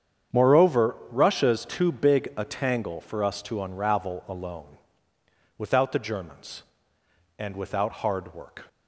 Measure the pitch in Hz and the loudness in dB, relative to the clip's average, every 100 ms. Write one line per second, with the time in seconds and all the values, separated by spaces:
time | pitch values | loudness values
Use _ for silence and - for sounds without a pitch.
0 | _ _ _ 123 127 147 180 127 113 - | _ _ _ 4 8 8 8 4 2 0
1 | - 120 170 - 131 113 - - 180 127 | -10 2 2 4 2 0 -4 -2 -2 2
2 | 143 139 - - 104 - 135 123 92 82 | 2 2 0 -8 -8 -4 -2 -2 -4 -10
3 | - 107 101 - - 107 95 92 104 104 | -8 -2 -2 -2 -8 -6 -6 -4 0 0
4 | 92 90 - 92 90 85 71 71 _ _ | -2 -10 -10 -10 -8 -10 -16 -20 _ _
5 | _ _ _ _ _ _ 107 131 135 135 | _ _ _ _ _ _ 0 0 2 -2
6 | 107 101 85 71 - - _ _ _ _ | -4 -8 -8 -16 -18 -18 _ _ _ _
7 | _ _ _ - 107 95 92 101 107 - | _ _ _ -12 -10 -8 -6 -2 -2 -2
8 | 107 95 90 82 69 - - _ | -2 -2 -6 -16 -16 -20 -20 _